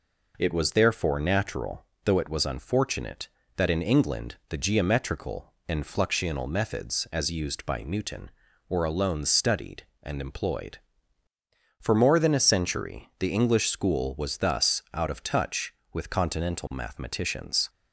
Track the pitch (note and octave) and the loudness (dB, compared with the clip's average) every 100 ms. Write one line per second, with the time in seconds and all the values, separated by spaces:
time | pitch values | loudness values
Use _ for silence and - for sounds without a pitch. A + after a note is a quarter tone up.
0 | _ _ _ - F#2 E2 E2+ A2 A2+ - | _ _ _ -2 0 2 2 6 4 4
1 | D#2+ C#2+ D#2 G2 G2 C#2 G#1 - _ _ | 0 2 2 2 0 -6 -6 -8 _ _
2 | - F#2 - D#2 D2 C2 - B2 C3+ - | 2 2 2 -2 -2 -4 0 0 0 -4
3 | A1+ - - _ _ - F2 E2 E2+ C#3 | -6 -10 -16 _ _ -2 2 2 4 4
4 | D#2 A#1 A#1 - _ D2 G2 G#2+ F2+ A#2+ | 4 -4 -8 -14 _ -6 0 2 4 2
5 | - D#2 C2+ A1 - _ - D#2+ C#2+ - | 0 -6 -6 -10 -12 _ -4 -4 -2 -2
6 | F#2 - E2+ C#2+ B1+ F2+ A2 G#1+ - - | 0 0 -2 -2 -2 -2 -2 -6 -4 -4
7 | - E2 D2 E2 D2 - - B1 C#2 G#2 | -2 -2 -2 -2 -4 -4 -4 -6 -4 -6
8 | - G1+ G1+ _ _ _ _ F2 D#2+ E2 | -6 -10 -14 _ _ _ _ -2 0 0
9 | G2 D#2 C#2 - A#2+ G2 G1+ G1+ - _ | 0 0 0 2 2 -2 -4 -16 -18 _
10 | - C#2+ C2+ - F#2+ C#2+ - - _ _ | -10 -8 -8 -4 -2 -2 -6 -16 _ _
11 | _ _ _ _ _ _ _ _ - A2 | _ _ _ _ _ _ _ _ 2 6
12 | B2+ E3 D#3 C#3+ - G2 F2+ - G1+ G1+ | 8 6 4 4 4 4 0 -4 -8 -12
13 | - _ F#2 G2 A#2+ A2+ - - G2 D2 | -18 _ -2 2 4 4 2 0 0 2
14 | C2 C#2 D2 - F#2 B1 - - _ D#2+ | -2 -4 -6 -2 -2 2 0 -2 _ -4
15 | D#2+ D2 - C3 - - - _ _ E2 | -4 -4 -2 -2 -2 -6 -8 _ _ -8
16 | - - E2+ D#2+ E2+ F2 C#2 C2 A1+ - | -4 0 0 0 -2 -4 -6 -8 -8 -10
17 | A#1+ - F2 - - - - _ _ | -8 -6 -6 -6 -4 -2 -2 _ _